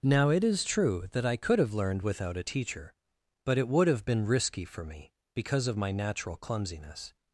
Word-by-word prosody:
Now 140 +1 +6
it 170 +6 +4
is 215 -6 +3
true 95 - +1
that 125 +2 -1
I 120 0 0
could 235 - +3
have 105 - +2
learned 95 -2 -1
without 95 -3 -4
a 90 - -5
teacher, 130 0 -5 0.5
but 130 0 +1
it 135 -2 +2
would 165 +7 +5
have 120 -10 +1
been 115 -4 +1
risky 115 -5 +1
for 85 -1 -11
me, 80 -1 -15 0.2
because 130 +2 -1
of 125 - -1
my 100 -2 -2
natural 100 -4 -4
clumsiness. 85 -11 -7
110 Hz, 205 wpm, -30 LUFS, 95-135 Hz, 0.5 s, Now